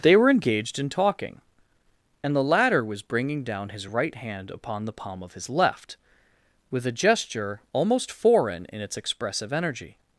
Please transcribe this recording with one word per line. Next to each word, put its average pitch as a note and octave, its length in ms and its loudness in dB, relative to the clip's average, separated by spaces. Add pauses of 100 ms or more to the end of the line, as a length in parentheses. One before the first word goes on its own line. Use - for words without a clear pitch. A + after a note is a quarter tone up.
They D#3+ 140 8
were A#3 140 8
engaged A#2 500 2
in C#3 100 -2
talking, F3+ 520 -2 (800)
and C#3+ 120 0
the C#3 80 4
latter F3 400 4
was G#2+ 200 -8
bringing C3+ 400 -2
down G#2 260 -6
his G2 180 -10
right A#2+ 280 -2
hand G#2 360 -10
upon G#2+ 360 -8
the A2 80 -6
palm F#2 280 -12
of F2 120 -14
his F#2+ 160 -12
left C#3 480 -2 (760)
with B2 140 -4
a B2 60 0
gesture A#2 680 0 (120)
almost G#3+ 400 0
foreign B2 540 2
in G#2+ 140 -10
its G2+ 160 -8
expressive G#2 560 -6
energy. C#3+ 440 -4 (240)